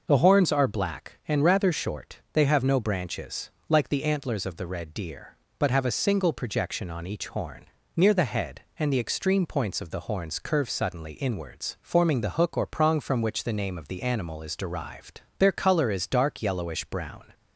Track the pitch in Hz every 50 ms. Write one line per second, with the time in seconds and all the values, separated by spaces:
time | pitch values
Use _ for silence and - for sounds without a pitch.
0 | _ - 147 131 143 185 196 202 190 - 151 143 139 117 - 107 95 85 76 -
1 | _ - - _ _ - 151 143 143 170 190 196 202 185 156 - - - 78 67
2 | - _ - - _ _ _ 156 147 139 151 139 117 135 139 127 107 110 101 92
3 | 90 87 - - 71 64 - - - - _ _ _ _ 160 151 139 - 147 139
4 | 131 151 151 143 - 135 113 101 - 95 87 - 92 85 92 87 85 80 78 -
5 | 95 82 73 - 50 - _ _ _ _ _ _ 147 135 127 135 127 127 - -
6 | - 196 202 202 185 170 139 - - 110 - 113 92 - - - 104 87 82 85
7 | 85 92 104 - - - - 110 87 76 69 78 - - _ _ _ _ _ 160
8 | 175 208 208 180 147 107 - 117 85 76 - - - _ _ - 156 147 139 127
9 | 117 - - - - 185 190 196 180 - - 147 120 101 - - 95 78 - 87
10 | - - 107 95 82 80 - - _ - 156 147 135 - - - 107 92 - 85
11 | 80 78 76 - 143 127 113 87 73 64 - - - - - _ _ - - 170
12 | 175 165 147 123 104 98 - - 170 - - 127 104 - - - 151 156 160 151
13 | - - 135 120 113 110 - - - 123 107 104 101 98 92 85 80 - 95 87
14 | 123 127 123 110 90 82 80 78 80 78 - - 98 87 87 82 76 76 65 -
15 | - - _ - _ _ _ _ 190 196 - - - 190 190 170 139 113 98 92
16 | - - - 123 131 147 _ - 117 101 95 90 85 85 82 - - _ - 90
17 | 82 73 71 53 - - - _ _ _ _